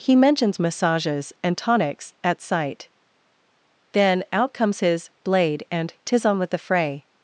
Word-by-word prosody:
He 260 Hz, -, +4 dB
mentions 260 Hz, -6 st, +5 dB
massages 165 Hz, -4 st, -1 dB
and 175 Hz, 0 st, +1 dB
tonics, 225 Hz, -9 st, -1 dB
at 175 Hz, -2 st, 0 dB
sight. 160 Hz, -7 st, -4 dB, 1.0 s
Then 190 Hz, -2 st, +4 dB
out 245 Hz, +7 st, +2 dB
comes 215 Hz, -6 st, -1 dB
his 170 Hz, -4 st, 0 dB
"blade" 175 Hz, -6 st, +1 dB
and" 170 Hz, -1 st, -3 dB
'tis 245 Hz, -2 st, +1 dB
on 205 Hz, -3 st, +3 dB
with 180 Hz, -1 st, -3 dB
the 180 Hz, -, 0 dB
fray." 160 Hz, -6 st, -1 dB
180 Hz, 150 wpm, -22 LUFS, 165-205 Hz, 1.0 s, mentions